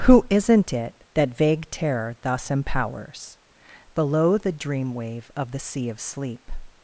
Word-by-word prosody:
Who 250 -3 +10
isn't 205 - +5
it 120 -1 -5
that 145 -5 +2
vague 155 +3 +2
terror 120 -9 -3
thus 130 -1 -2
empowers 140 -1 -4 0.6
Below 160 +6 +3
the 195 -2 -1
dream 140 -5 -4
wave 115 -1 -9
of 135 -4 -5
the 135 - -6
sea 130 -3 -5
of 115 +1 -10
Sleep? 130 -4 -7
140 Hz, 150 wpm, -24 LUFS, 120-160 Hz, 0.6 s, Who